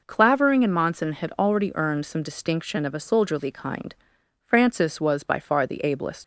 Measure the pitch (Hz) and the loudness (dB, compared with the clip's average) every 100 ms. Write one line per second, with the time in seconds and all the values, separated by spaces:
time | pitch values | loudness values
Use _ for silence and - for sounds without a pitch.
0 | - - 220 269 285 269 233 175 165 170 | -8 4 6 6 4 4 2 2 0 0
1 | 156 147 165 - 202 208 202 - 156 147 | -6 -4 -8 -2 0 2 0 -2 -2 -2
2 | 147 165 151 - - 160 - 156 147 151 | -4 -6 -6 -6 -4 -4 -4 -4 -4 -6
3 | - 220 202 151 139 - 135 - - - | 0 0 2 -2 -4 -6 -8 -8 -10 -16
4 | _ _ _ _ _ 233 247 - 160 - | _ _ _ _ _ 4 4 2 -2 0
5 | 151 143 - 143 - 147 131 - 151 139 | 0 0 -2 -4 0 -2 0 -2 -4 -2
6 | 69 - | -6 -8